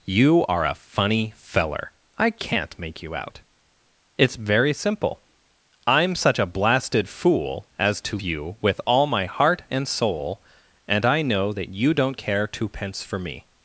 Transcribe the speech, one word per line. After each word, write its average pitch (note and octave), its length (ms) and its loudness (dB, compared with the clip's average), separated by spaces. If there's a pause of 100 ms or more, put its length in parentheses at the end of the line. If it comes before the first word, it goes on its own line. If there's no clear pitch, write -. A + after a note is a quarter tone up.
"You C3+ 420 4
are F2 180 0
a D2 100 0
funny A2 600 -2
feller. - 560 -2 (260)
I A3+ 140 2
can't - 480 -4
make D#2+ 240 -10
you D#2+ 120 -8
out." - 260 -10 (760)
"It's C3 180 4
very A2+ 380 2
simple. - 480 -4 (640)
I'm D#3+ 300 2
such C#3+ 240 2
a G#2+ 60 2
blasted G#2 640 0
fool D#2+ 580 0 (100)
as G2+ 240 0
to - 200 -6
you E2 400 -6
with G2+ 240 2
all C3 200 4
my A2 200 0
heart D#3 440 2
and C3+ 180 -2
soul, E2+ 540 -2 (460)
and G#2 180 2
I D3 160 2
know G#2 300 0
that G2 180 -6
you A#2+ 240 0
don't C3+ 260 0
care G#2 300 -2
twopence - 560 -6
for - 160 -6
me." D#2+ 280 -10 (180)